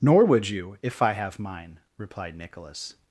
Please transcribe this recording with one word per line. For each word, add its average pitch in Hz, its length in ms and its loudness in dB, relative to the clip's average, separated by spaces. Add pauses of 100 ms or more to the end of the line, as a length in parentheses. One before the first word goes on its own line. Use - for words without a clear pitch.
'Nor 170 220 8
would 113 240 2
you 98 320 -10
if - 200 -6
I 110 120 2
have 101 240 -8
mine,' 85 420 -12 (180)
replied 92 380 -12
Nicholas. 82 600 -16 (140)